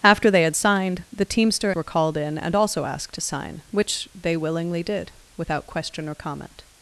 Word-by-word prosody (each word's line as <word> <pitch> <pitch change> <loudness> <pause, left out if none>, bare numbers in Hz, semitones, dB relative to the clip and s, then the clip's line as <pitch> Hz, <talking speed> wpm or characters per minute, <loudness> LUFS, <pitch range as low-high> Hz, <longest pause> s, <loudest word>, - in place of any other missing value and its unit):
After 210 +2 +9
they 185 -3 +7
had 160 -1 +3
signed, 190 -3 +3
the 215 -5 -1
teamster 220 -1 +3
were 165 -3 -3
called 160 -1 0
in 150 +1 -3
and 170 +4 -2
also 210 +1 +2
asked - - -6
to - - -8
sign, - - -5
which 210 -1 0
they 170 -2 0
willingly 165 +2 -2
did, 200 +1 -4 0.3
without 160 -3 -4
question 160 -1 -6
or 150 - -7
comment. - - -11
170 Hz, 195 wpm, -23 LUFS, 160-205 Hz, 0.3 s, After